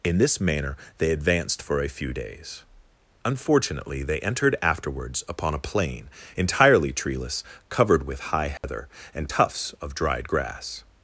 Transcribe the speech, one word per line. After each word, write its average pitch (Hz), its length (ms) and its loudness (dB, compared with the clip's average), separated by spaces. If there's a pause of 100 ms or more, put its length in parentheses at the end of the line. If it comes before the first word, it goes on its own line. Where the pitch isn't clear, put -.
In 87 140 2
this 120 240 4
manner 73 360 0 (200)
they 80 140 2
advanced 80 500 0
for 71 200 -2
a 71 80 -2
few 67 240 -6
days. 57 500 -10 (600)
Unfortunately 123 760 2
they 73 200 -2
entered - 380 0
afterwards 65 680 -2
upon 82 260 -2
a 73 60 -4
plain, 67 500 -4 (280)
entirely 92 560 6
treeless, - 500 -4 (240)
covered 87 380 4
with - 260 -6
high 78 160 0
heather - 400 -8 (260)
and 73 160 -6
tufts - 540 0
of 71 140 -8
dried 65 340 -2
grass. - 580 -4 (180)